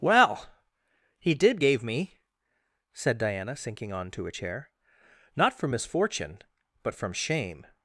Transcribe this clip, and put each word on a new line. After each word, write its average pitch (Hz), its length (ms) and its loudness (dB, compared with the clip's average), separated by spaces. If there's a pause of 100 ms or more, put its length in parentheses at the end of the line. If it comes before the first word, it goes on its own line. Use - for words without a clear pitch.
"Well! 202 480 4 (680)
he 170 160 2
did 202 260 4
gave 139 240 4
me," 117 360 -4 (720)
said 117 240 0
Diana, 107 380 -2
sinking 107 360 -10
on 92 200 -6
to 90 140 -8
a 90 60 -8
chair, 104 400 -8 (680)
"not 190 220 2
from 143 140 -2
misfortune, 117 720 -4 (400)
but 110 120 -4
from 101 180 -6
shame." 98 540 -6 (200)